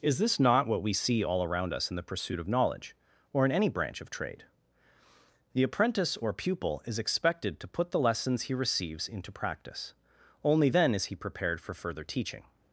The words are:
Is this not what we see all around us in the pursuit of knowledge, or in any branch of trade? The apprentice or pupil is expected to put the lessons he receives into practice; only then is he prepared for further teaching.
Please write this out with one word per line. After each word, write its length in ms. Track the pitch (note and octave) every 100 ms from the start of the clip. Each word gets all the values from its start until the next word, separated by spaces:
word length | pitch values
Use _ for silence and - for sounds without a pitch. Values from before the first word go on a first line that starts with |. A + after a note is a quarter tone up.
Is 160 | C#3+ C3
this 220 | A3+ -
not 260 | C3 B2 A2+
what 140 | G2+
we 120 | G#2
see 300 | F#2+ - A#2
all 200 | D#2 F#2
around 300 | E2+ F2 F2+
us 180 | C#2 -
in 60 | F2+
the 60 |
pursuit 380 | E2+ F#2+ - F2
of 80 | E2+
knowledge, 480 | A#2+ G2+ - - - _ _ _
or 120 | C#3
in 80 | C3+
any 160 | D#3+ G#3
branch 320 | F#2 C#2 -
of 100 | -
trade? 340 | - B1+ - - _ _ _ _ _ _ - _ _ _
The 100 | B2+
apprentice 540 | B2+ - A#3 A3+ F3 -
or 160 | A2+
pupil 500 | F#2+ F3+ F#3 F2 D2 -
is 120 | A2+
expected 640 | - - E3 E3+ G2+ D#2
to 80 | -
put 220 | - F3
the 100 | E3
lessons 440 | B2 A2+ C3 B2
he 100 | -
receives 540 | B2+ C3 - E2+ D#2+ -
into 220 | F#2+ -
practice; 640 | - G2+ D2+ - - - _ _ _ - _
only 280 | D3 D#3 C#3+
then 260 | E3 D#3
is 100 | G2+
he 100 | -
prepared 440 | G2 G2+ - F2+ E2+
for 140 | -
further 320 | F#2 F2 D#2
teaching. 400 | D#2 C3 G#2+ G#2+ - _ _